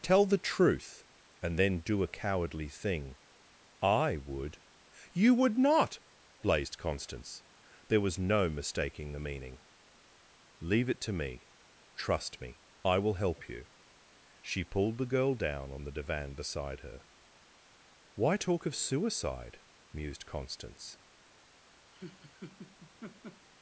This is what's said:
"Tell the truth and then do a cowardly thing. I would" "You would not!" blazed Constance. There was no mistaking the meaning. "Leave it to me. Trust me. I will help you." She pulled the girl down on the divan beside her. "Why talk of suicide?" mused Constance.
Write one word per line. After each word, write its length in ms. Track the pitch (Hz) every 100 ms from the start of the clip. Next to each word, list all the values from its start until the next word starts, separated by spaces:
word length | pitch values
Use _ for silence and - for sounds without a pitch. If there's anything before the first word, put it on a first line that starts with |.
"Tell 240 | - 185
the 120 | 202 190
truth 680 | - - 170 71 - - - - - -
and 160 | 87 85
then 220 | 98 87
do 240 | 80 104
a 40 | 90
cowardly 640 | - 104 95 82 80 78
thing. 480 | - 104 82 69 65 - - - - - _
I 360 | 98 110 151 82
would" 440 | 69 67 73 - - - - - -
"You 240 | 175 226
would 220 | 247 262 220
not!" 420 | 269 311 170 - - _ - -
blazed 360 | 101 80 69 -
Constance. 680 | 82 73 - 58 - - - - - - -
There 140 | 107
was 180 | 101 87
no 300 | 92 107 90
mistaking 640 | 73 - - 71 - 73
the 80 | 73
meaning. 440 | 73 69 64 64 - - - - - - - - - -
"Leave 300 | 85 110 123
it 120 | -
to 100 | -
me. 360 | 92 69 62 - - - - - -
Trust 440 | - 82 - -
me. 220 | 62 - _ -
I 140 | 95 92
will 180 | 104 92
help 340 | 95 80 -
you." 180 | 60 64 - - - - - - -
She 220 | - 95
pulled 340 | 87 98 104 117
the 160 | 127
girl 220 | 131 131 123
down 360 | 80 71 69
on 120 | 67
the 140 | 71 71
divan 360 | 71 76 69
beside 460 | 67 73 80 71 67
her. 260 | 64 60 - - _ _ - - - - - - - -
"Why 220 | 120 196
talk 280 | - 170 160
of 100 | -
suicide?" 840 | - 135 220 - 76 64 60 - - - -
mused 340 | 78 76 65 -
Constance. 720 | 76 65 - - - - - - - - - _ - - - - - 180 - 143 - 165 - 165 - 160 - 220 - 208 - - -